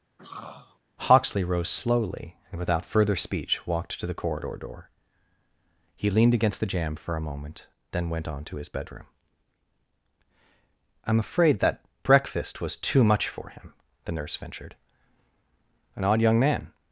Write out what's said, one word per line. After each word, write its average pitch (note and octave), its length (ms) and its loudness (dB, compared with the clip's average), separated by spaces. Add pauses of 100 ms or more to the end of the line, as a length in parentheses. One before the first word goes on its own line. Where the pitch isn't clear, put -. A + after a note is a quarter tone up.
(1000)
Hawksley C3 440 4
rose F2 260 0
slowly A#2 680 -2 (160)
and F2 80 -8
without E2+ 260 0
further G#2 300 2
speech - 520 -2
walked E2 320 -4
to - 80 -6
the F2 80 -4
corridor D2 420 -4
door. - 340 -12 (1040)
He G2+ 160 0
leaned A#2 240 6
against G#2+ 260 0
the G#2 60 0
jamb D#2+ 280 -2
for E2 200 -6
a D#2+ 60 -2
moment, D2 460 -8 (260)
then F2 160 -2
went E2 180 -4
on D2 180 -6
to F2+ 120 -10
his C#2+ 140 -8
bedroom. C#2 360 -10 (2000)
"I'm A2+ 140 4
afraid D3 400 2
that - 240 0 (200)
breakfast - 580 2
was E2 140 0
too - 280 4
much G#2 260 4
for - 200 -12
him," - 240 -18 (320)
the F2 60 -6
nurse D#2 240 -4
ventured. - 400 -12 (1200)
"An G2+ 80 -4
odd G#2+ 180 2
young A2+ 180 4
man." C3 340 0 (180)